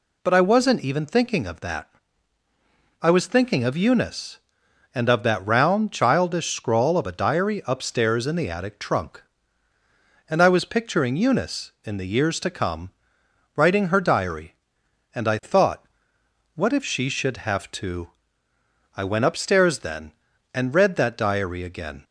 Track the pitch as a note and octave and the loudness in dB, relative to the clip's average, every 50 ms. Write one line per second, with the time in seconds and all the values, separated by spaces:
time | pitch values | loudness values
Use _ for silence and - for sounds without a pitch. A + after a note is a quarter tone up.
0 | _ _ _ _ _ F3 F3+ F#3 F#3 F#3 A3+ C4 A#3+ C4+ A#3+ - - C3+ C3 D3+ | _ _ _ _ _ 2 4 4 4 6 4 4 4 2 0 0 -2 -4 -4 -4
1 | D3 - - A#3+ B3 - A3+ E3 G#2+ F2+ E2+ - - F2+ E2 D#2 - _ _ _ | -4 0 0 0 0 2 -2 -4 -2 -4 -8 -8 -8 -6 -6 -6 -8 _ _ _
2 | _ _ _ _ _ _ _ _ _ _ _ _ _ _ _ _ _ _ _ _ | _ _ _ _ _ _ _ _ _ _ _ _ _ _ _ _ _ _ _ _
3 | - E3 F3 F3+ - - - B3 B3+ B3 A3 C#3 A#2 B2 C3+ E3 F#3+ A#3+ B3+ G#3+ | 2 4 4 4 2 2 2 2 2 2 0 0 0 -2 0 0 2 2 2 2
4 | C3 E2+ - - - - - _ _ _ _ _ _ _ _ _ _ _ _ B2 | 0 -2 -6 -12 -14 -14 -18 _ _ _ _ _ _ _ _ _ _ _ _ -2
5 | A#2+ B2 B2 A2+ G#2+ A#2 G#2+ F#2 F#2+ G#2 A2+ B2 C#3 E3 G3 G#3+ A3 G3 - - | 2 4 2 4 4 0 0 0 0 2 2 4 4 4 2 0 0 -4 0 2
6 | B2+ A#2 C3+ F3 F3+ F3 E3+ E3+ - - - - - - A2+ A2+ B2 D3+ F3 F3 | 2 4 4 4 2 0 -2 -6 -4 -6 -8 -6 -2 0 2 2 2 2 2 0
7 | - F#2 F2 - G2 G#2+ C#3 E3+ F#3+ G#3 - G3 - - C3 - - - - B2+ | -2 -4 -6 -2 0 0 0 0 -2 -2 -4 -6 -4 -4 -4 -4 -6 -6 -2 0
8 | A2+ A2 A2+ A#2+ A#2 C#3 E3 F3 D3 F#2 E2 F2 F2+ G#2 _ _ - - E3 A2+ | 0 0 0 0 -2 -4 -4 -4 -4 -4 -6 -6 -8 -10 _ _ -6 -4 -4 -4
9 | D#2+ C2 - - _ _ _ _ _ _ _ _ _ _ _ _ _ _ _ _ | -4 -6 -16 -20 _ _ _ _ _ _ _ _ _ _ _ _ _ _ _ _
10 | _ _ _ _ _ _ D#3 E3 F3 F#3 F3+ F3 - _ - A#3 A3+ - - F3 | _ _ _ _ _ _ 2 6 6 6 6 4 0 _ -4 -4 -4 0 -2 0
11 | C3+ A#2+ C3 D#3+ A3+ C4+ B3+ D3+ D#2+ - - - - - _ _ _ A2+ G#2 G2 | 0 0 0 0 2 2 2 0 -2 -4 -10 -14 -14 -16 _ _ _ -8 -6 -6
12 | F#2 F#2 G2+ B2 D3 E3 D#3+ - - F3+ - - B2 F#2 E2 D#2 F2 F#2 _ _ | -6 -2 0 0 0 0 -2 -4 -6 -6 -4 -2 -4 -2 -2 -6 -10 -14 _ _
13 | _ _ _ _ _ _ _ _ _ _ _ - D3 F3 F#3 G#3 G3+ E3 F3+ G3 | _ _ _ _ _ _ _ _ _ _ _ 2 2 4 4 2 0 0 0 0
14 | F3+ E3+ C#3 G#2+ F#2+ F2+ E2 D#2 D#2+ D#2+ _ _ _ _ _ _ _ _ _ _ | 2 2 2 2 0 -2 -6 -8 -10 -16 _ _ _ _ _ _ _ _ _ _
15 | _ _ _ B2+ G#2+ A2 G#2+ G#2+ - - - G3 E3+ G#2 E2 - _ _ _ _ | _ _ _ -4 -2 -2 -2 -2 -4 2 4 4 4 4 0 -6 _ _ _ _
16 | _ _ _ _ _ _ _ _ _ _ _ D3+ F3 A#3 C#4 C#4 C#4 - - - | _ _ _ _ _ _ _ _ _ _ _ -2 -2 0 0 -2 -2 -4 -4 -4
17 | B2+ C#3 - - - C3+ B2 - - A2+ G2+ F#2+ - - - - - F#2 F2 F2 | -4 -4 -4 -4 -4 -4 -6 -4 -4 -4 -4 -4 -4 -8 -12 -8 -6 -6 -6 -6
18 | E2+ - _ _ _ _ _ _ _ _ _ _ _ _ _ _ _ _ _ - | -8 -12 _ _ _ _ _ _ _ _ _ _ _ _ _ _ _ _ _ -8
19 | G2 F#2+ G#2 A2 A#2+ D#3+ - - - - G3+ F#3+ F#3 F3 C#3+ - - E2 D#2 D#2 | -6 -2 0 2 0 0 0 -2 -2 2 4 4 4 4 0 -2 -8 -10 -10 -10
20 | D#2 D#2 _ _ _ _ _ _ _ _ - C3 B2+ B2+ C3 F3 G3+ G3+ F3 D#3 | -12 -16 _ _ _ _ _ _ _ _ -6 -4 -4 0 2 4 4 4 2 0
21 | C3+ A#2+ A2+ - A2+ G2+ G2+ G2+ G2 F2 F2+ F2+ F2+ F2 F2 F2+ E2+ D2+ C#2+ C#2 | -2 -2 0 -2 -2 0 0 0 -2 -4 -4 -6 -8 -8 -10 -10 -10 -10 -12 -14
22 | - _ | -18 _